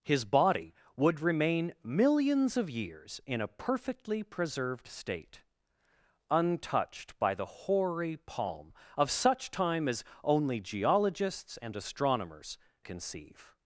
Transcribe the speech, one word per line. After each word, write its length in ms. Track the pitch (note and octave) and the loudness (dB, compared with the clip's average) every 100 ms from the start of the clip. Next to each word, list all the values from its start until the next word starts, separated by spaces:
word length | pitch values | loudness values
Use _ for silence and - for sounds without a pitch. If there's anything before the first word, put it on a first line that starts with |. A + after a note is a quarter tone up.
His 220 | - C#3+ | 2 0
body 480 | G#2+ C3+ F#3 B2 E2 _ - | 4 6 6 4 -4 _ -18
would 240 | - D3+ D#3 | 2 2 4
remain 540 | E3 D#3+ D#3 E3 E3+ - | 0 2 2 0 -2 -6
millions 720 | A#2 D3 C4+ D4 C#4 C#4+ C4 B3+ | -4 2 4 4 2 2 2 0
of 120 | F#3 | -4
years 520 | A#2 F#2 D#2 - - - | -4 -6 -8 -14 -16 -6
in 120 | A#2+ | -4
a 80 | G#2 | -4
perfectly 760 | - - B3+ - B3+ - G#3+ | -6 -4 -2 -4 -8 -6 -6
preserved 640 | G#3 - E3 C#3 B2+ B2+ - | -6 -4 -4 -2 -4 -6 -12
state, 560 | - - F2 - - _ _ _ _ _ _ _ _ _ | -12 -6 -8 -8 -20 _ _ _ _ _ _ _ _ _
untouched 880 | D#3 E3+ E3+ - A#2+ F2+ - - - | 2 2 0 0 0 0 -8 -18 -2
by 160 | G2+ | 0
the 100 | F#2+ | 0
hoary 720 | F#2+ - - G3 F#3 E3+ E3+ D#3+ | -6 -8 0 0 0 -2 -4 -6
palm 560 | - - G2+ D#2 D2+ - - - | -8 -6 -4 -6 -14 -20 -12 0
of 140 | C#3+ | 0
such 400 | - B3+ C4+ - | 4 4 4 -4
time 360 | - F3 E3 D3 | -2 0 2 0
as 160 | A#2 - - | -2 -8 -6
only 360 | - D3+ D3 A#2 | 2 4 2 -2
geologists 1000 | F#2 G#2 A2 G3 G3+ E3+ G3 - - - | -4 0 4 4 2 0 -4 -4 -14 -12
and 160 | A#2 G#2 | -10 -8
astronomers 800 | - - C#3 B2 F2 D#2 - - _ _ | -10 -2 2 2 -2 -10 -16 -16 _ _
conceive. 760 | - F2+ - D#2+ D2 - - _ | -12 -10 -8 -12 -14 -20 -20 _